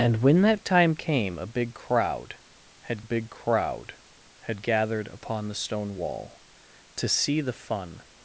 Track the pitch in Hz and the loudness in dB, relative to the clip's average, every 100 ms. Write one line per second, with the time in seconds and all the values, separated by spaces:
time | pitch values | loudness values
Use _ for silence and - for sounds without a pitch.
0 | 120 113 127 170 208 214 - 180 170 156 | 2 4 6 8 6 2 4 6 6 2
1 | - 143 98 85 95 123 120 - - 123 | 0 0 0 -4 -4 -4 -4 -6 0 2
2 | 92 65 65 - - - - - - 110 | 2 -2 -8 -18 -20 -20 -20 -20 -8 -8
3 | 113 117 113 - - 113 80 58 62 - | -4 -4 -4 -6 0 2 0 -6 -12 -20
4 | - - - - - 104 117 110 110 110 | -20 -20 -20 -14 -8 -6 0 0 2 -2
5 | 104 - - 110 104 101 - 107 104 95 | -6 -12 -8 -6 -6 -6 -6 -4 -4 -4
6 | 82 57 - - - - - - - - | -6 -6 -10 -18 -20 -20 -20 -20 -16 -6
7 | 113 - - 151 135 - - 104 87 80 | -2 -2 0 0 -2 -6 -6 -6 -6 -14
8 | - - | -20 -20